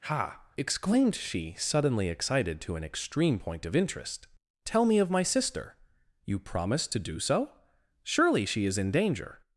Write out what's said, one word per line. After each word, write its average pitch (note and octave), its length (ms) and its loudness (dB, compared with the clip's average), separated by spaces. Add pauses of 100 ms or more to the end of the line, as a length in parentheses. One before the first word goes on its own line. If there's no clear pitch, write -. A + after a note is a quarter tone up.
"Ha!" A#2 400 -4 (160)
exclaimed G#3+ 580 2
she, D#2+ 420 -6
suddenly B2+ 520 2
excited F2 520 -2
to F2+ 140 -4
an D#2+ 80 -6
extreme C#3 560 0
point E2 280 -8
of E2+ 100 -2
interest, - 500 -2 (380)
"tell A#3 220 2
me A3 120 6
of F#3+ 120 4
my F#3 120 2
sister! - 540 -2 (480)
You G2+ 140 -2
promised G2 560 -2
to A2 80 -2
do E2 200 -6
so? G#3+ 320 0 (520)
Surely D4 420 4
she G2+ 200 0
is F#2+ 120 0
in F#2+ 140 0
danger?" D#3+ 480 0 (160)